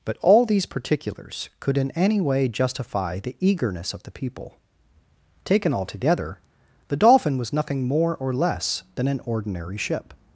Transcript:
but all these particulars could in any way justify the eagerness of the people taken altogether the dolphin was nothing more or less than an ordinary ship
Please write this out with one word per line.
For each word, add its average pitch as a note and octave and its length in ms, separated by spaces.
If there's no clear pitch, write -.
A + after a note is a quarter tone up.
but A2 180
all A3 240
these G#3 200
particulars - 840
could C#3 180
in C3+ 140
any G3+ 280
way C3+ 280
justify G#2 720
the G#2 200
eagerness A#2+ 540
of F#2+ 100
the - 80
people - 460
taken F#3 280
altogether F#2+ 640
the C#3+ 100
dolphin G3+ 400
was B2 160
nothing C#3 340
more E3 280
or C3 180
less B2+ 500
than C3 120
an C#3 180
ordinary G#2 520
ship - 360